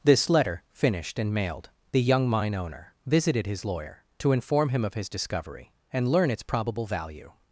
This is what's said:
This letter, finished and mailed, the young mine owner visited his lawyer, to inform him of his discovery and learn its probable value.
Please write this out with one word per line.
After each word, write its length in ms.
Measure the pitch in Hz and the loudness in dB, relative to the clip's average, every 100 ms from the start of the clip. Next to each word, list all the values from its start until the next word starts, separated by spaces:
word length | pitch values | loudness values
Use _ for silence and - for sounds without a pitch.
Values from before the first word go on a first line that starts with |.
This 280 | 143 135 - | 6 4 6
letter, 320 | 165 101 85 _ | 2 2 -2 _
finished 480 | - 135 92 78 - | 0 0 0 -6 -4
and 120 | 107 | -2
mailed, 380 | 107 92 73 - _ _ | 0 -2 -4 -12 _ _
the 100 | 135 | 0
young 280 | 123 131 127 | 4 2 2
mine 260 | 113 104 | 0 0
owner 400 | 98 87 85 87 _ | -2 -6 -10 -18 _
visited 420 | - 160 160 127 101 | 0 2 2 -2 -2
his 180 | 101 | -4
lawyer, 400 | 104 87 73 - _ _ | -4 -6 -8 -16 _ _
to 120 | 139 | 2
inform 380 | 131 - 147 151 | 2 2 0 2
him 160 | 127 | 0
of 100 | 107 | -2
his 140 | 110 95 | -4 -8
discovery 640 | 95 - 90 78 67 - _ _ | -8 -6 -6 -6 -16 -18 _ _
and 140 | 127 123 | -2 2
learn 240 | 165 165 | 2 2
its 140 | 110 | -2
probable 420 | - 120 110 113 110 | -4 -4 -2 -4 -4
value. 460 | 95 80 76 64 _ _ | -6 -6 -12 -18 _ _